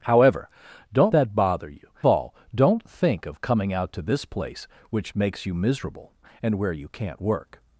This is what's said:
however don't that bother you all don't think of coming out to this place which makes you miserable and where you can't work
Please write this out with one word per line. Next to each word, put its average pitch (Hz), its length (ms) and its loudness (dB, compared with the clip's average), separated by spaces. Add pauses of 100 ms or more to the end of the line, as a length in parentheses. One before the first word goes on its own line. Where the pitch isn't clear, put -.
however 117 480 4 (420)
don't 165 240 4
that 127 240 2
bother 90 340 0
you - 180 -20 (180)
all 76 280 2 (200)
don't 156 340 2
think 127 380 -2
of 76 160 -12
coming 101 300 0
out 92 220 -4
to - 80 -8
this 107 220 -4
place - 440 -10 (220)
which - 260 -6
makes 101 300 -4
you 92 80 -4
miserable 107 580 -4 (300)
and 110 160 -2
where 98 140 -2
you 73 160 -10
can't - 340 -10
work 98 420 -4 (180)